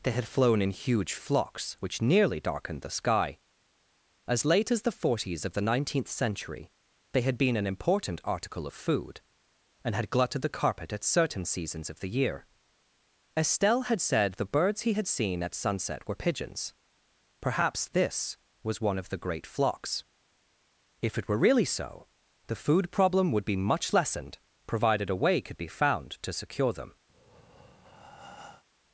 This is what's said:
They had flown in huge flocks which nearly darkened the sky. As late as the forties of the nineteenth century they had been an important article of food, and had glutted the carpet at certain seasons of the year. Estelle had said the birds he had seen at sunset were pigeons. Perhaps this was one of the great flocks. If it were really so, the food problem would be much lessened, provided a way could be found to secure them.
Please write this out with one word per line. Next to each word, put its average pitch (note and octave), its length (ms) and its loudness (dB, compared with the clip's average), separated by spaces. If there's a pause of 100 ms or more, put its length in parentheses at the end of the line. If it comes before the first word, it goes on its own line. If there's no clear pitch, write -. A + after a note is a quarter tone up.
They C3 80 2
had A#2 160 0
flown A#2+ 340 6
in G2 100 2
huge G#2+ 420 0
flocks - 680 -2
which - 200 -4
nearly C3+ 380 4
darkened D2+ 420 -4
the - 100 -10
sky. G2 480 0 (880)
As A#2+ 180 0
late F#3 260 2
as A#3 120 0
the A#3 100 2
forties G#2+ 520 -2
of F#2 80 -2
the G2+ 80 -2
nineteenth B2 480 0
century - 640 -4 (420)
they C3 80 4
had B2 160 0
been B2+ 200 4
an G2+ 100 2
important G2 560 0
article F2+ 440 -6
of C#2+ 80 -6
food, D#2 480 -2 (640)
and A2+ 100 -2
had A2 160 -2
glutted B2+ 300 0
the D3 80 -2
carpet - 420 -2
at G#2 140 -6
certain D#3 400 2
seasons D#2+ 440 -6
of E2 120 -12
the F#2 80 -4
year. G#2+ 380 -2 (920)
Estelle G#3 460 2
had A#3 180 0
said G#2 320 2
the - 200 -4
birds F#3+ 280 2
he A#3 140 0
had G#3 120 -2
seen F#2+ 340 -2
at F2 140 -4
sunset - 540 -4
were G2+ 80 -4
pigeons. - 580 -4 (680)
Perhaps D3 480 -2
this - 480 -2 (260)
was A2 180 -2
one G2+ 160 2
of F#2 120 -6
the F#2+ 80 -4
great E2+ 280 -4
flocks. - 580 -2 (1000)
If A#2 160 -2
it G#2 80 -8
were G#2+ 100 2
really G#3+ 280 6
so, - 420 -8 (400)
the A2 80 -2
food F3 360 2
problem F#3 400 4
would G#2+ 140 2
be G2 120 0
much G2+ 360 0
lessened, C#3 460 0 (260)
provided G#2+ 460 2
a F#2+ 40 4
way D3 260 2
could - 180 -14
be E2 80 -6
found E2+ 460 0 (100)
to F2+ 100 -6
secure - 400 -2
them. C#2 220 -10 (2000)